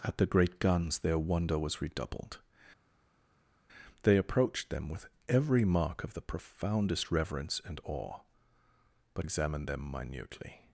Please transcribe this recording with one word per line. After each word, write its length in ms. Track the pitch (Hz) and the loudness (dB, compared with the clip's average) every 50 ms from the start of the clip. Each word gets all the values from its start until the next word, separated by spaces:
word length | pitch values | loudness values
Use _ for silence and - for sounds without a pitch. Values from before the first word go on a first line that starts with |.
| - | -4
At 140 | 107 - | -6 2
the 80 | - 101 | 2 2
great 320 | - - 95 90 87 - - | 4 6 4 4 4 2 2
guns 400 | - 95 90 87 85 82 - - | 2 4 4 4 2 -2 -4 -2
their 200 | - 87 82 80 | 0 2 2 2
wonder 400 | 78 82 87 85 85 80 80 78 | 2 2 0 0 2 0 0 0
was 220 | 78 76 - - | 0 -2 -2 -4
redoubled. 600 | - 76 - - 60 - - - - - - - _ _ _ _ - - - _ _ _ _ _ _ _ _ _ _ _ _ _ _ _ _ _ _ _ - - - - - _ - | -6 -6 -4 -6 -6 -6 -8 -10 -10 -12 -16 -18 _ _ _ _ -20 -20 -20 _ _ _ _ _ _ _ _ _ _ _ _ _ _ _ _ _ _ _ -20 -20 -20 -20 -20 _ 4
They 140 | 107 101 | 6 6
approached 540 | 98 95 - - 127 131 - - - - _ | 6 4 2 2 2 2 2 0 -8 -8 _
them 180 | - 71 76 73 | -6 -6 -4 -6
with 180 | 78 95 - - _ _ _ - | -8 -8 -10 -16 _ _ _ 2
every 360 | - 131 151 151 131 123 113 | 2 2 4 4 4 4 4
mark 380 | 95 87 87 80 76 - - - | 4 4 4 2 0 -4 -8 -10
of 120 | - - | -8 -10
the 60 | - | -10
profoundest 880 | - - - - - - _ - - 101 107 107 104 92 82 - - - | -8 -8 -8 -8 -10 -14 _ -6 -4 -2 0 0 0 0 0 -2 -2 0
reverence 500 | 123 - - - 76 69 71 76 - - - | 0 0 0 0 -4 -6 -6 -6 -8 -8 -8
and 180 | - 80 - | -10 -12 -10
awe, 380 | - - 76 67 52 50 - - - _ _ _ _ _ _ _ _ _ _ _ _ _ _ _ _ _ | -8 -6 -6 -6 -6 -8 -10 -14 -16 _ _ _ _ _ _ _ _ _ _ _ _ _ _ _ _ _
but 140 | _ - | _ -6
examine 460 | 80 80 - 78 76 76 76 73 73 | -4 -4 -2 -2 0 0 -2 -4 -4
them 240 | 71 71 67 69 71 | -6 -6 -6 -6 -6
minutely. 720 | 67 65 64 60 65 64 50 - - - - - - - - _ | -6 -6 -6 -6 -8 -10 -10 -12 -14 -14 -14 -14 -14 -18 -20 _